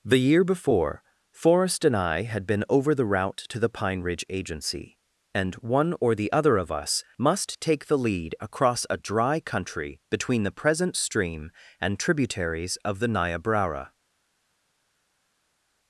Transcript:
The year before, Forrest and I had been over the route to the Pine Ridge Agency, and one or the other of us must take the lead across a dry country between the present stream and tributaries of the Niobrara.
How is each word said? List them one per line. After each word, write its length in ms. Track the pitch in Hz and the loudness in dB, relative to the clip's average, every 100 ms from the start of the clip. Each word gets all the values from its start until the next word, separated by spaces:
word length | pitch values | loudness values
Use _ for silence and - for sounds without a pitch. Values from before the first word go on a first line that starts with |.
The 140 | 107 131 | 4 4
year 260 | 127 165 | 6 4
before, 600 | 185 185 - 104 73 - _ _ _ | 4 0 2 2 2 -4 _ _ _
Forrest 540 | - 165 175 185 - | 0 4 4 2 2
and 100 | 160 | 2
I 280 | 107 87 80 | 2 0 -2
had 240 | 113 110 95 | -2 -4 0
been 180 | 104 - | 0 2
over 280 | 139 139 | 2 2
the 100 | 139 | 0
route 320 | 110 98 95 - - | 2 2 0 -6 -10
to 100 | 113 | -2
the 100 | 113 | -2
Pine 320 | - 101 95 | 0 -2 -2
Ridge 240 | 87 85 - | -2 -4 -4
Agency, 680 | 95 87 78 - 73 - _ _ _ _ | -6 -6 -6 -6 -8 -12 _ _ _ _
and 220 | 104 92 - | -2 -2 -4
one 380 | 113 131 160 175 | -2 0 0 0
or 160 | 120 107 | 0 2
the 160 | 104 | 0
other 240 | 151 151 107 | 2 4 2
of 160 | 82 | 0
us 320 | 76 73 - - - | -6 -4 -6 -6 -2
must 420 | 135 196 - - | 0 0 -4 -6
take 280 | 160 156 - | -2 -2 0
the 100 | 143 | 0
lead 360 | 120 92 82 - | 0 -2 -6 -10
across 460 | 107 - 127 120 - | -12 2 2 2 -4
a 80 | 92 | -4
dry 440 | - 104 123 156 | -2 0 0 -2
country 600 | - 107 90 85 73 67 _ | -2 -6 -4 -6 -8 -10 _
between 360 | 104 - 120 | -4 0 0
the 120 | 98 - | 0 0
present 400 | 151 160 180 - | 0 2 -2 -2
stream 560 | - 117 87 78 78 - - _ | -2 -2 -2 -4 -12 -16 -20 _
and 180 | 92 101 | -2 0
tributaries 760 | - 156 120 - 85 80 90 - | 0 0 0 -2 -2 -2 -4 -6
of 220 | - 98 | -6 -2
the 80 | 120 | 0
Niobrara. 840 | 104 87 85 107 107 92 69 67 _ _ _ _ _ _ _ _ _ _ _ _ _ _ _ _ _ _ _ | 0 0 -2 0 0 0 -4 -10 _ _ _ _ _ _ _ _ _ _ _ _ _ _ _ _ _ _ _